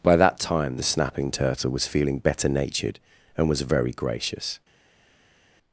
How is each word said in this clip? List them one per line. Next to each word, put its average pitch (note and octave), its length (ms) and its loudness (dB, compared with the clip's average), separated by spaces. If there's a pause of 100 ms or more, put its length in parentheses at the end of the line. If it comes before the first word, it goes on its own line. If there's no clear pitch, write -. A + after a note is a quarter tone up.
By F2 120 8
that F2+ 240 4
time D2 380 -2
the E2 60 -6
Snapping C#2 460 -2
Turtle C2 400 -2
was C2+ 160 -2
feeling C#2+ 320 0
better D2 320 0
natured C#2 500 -2 (380)
and E2 100 2
was D2 140 0
very B1+ 300 0
gracious. - 680 -6 (1120)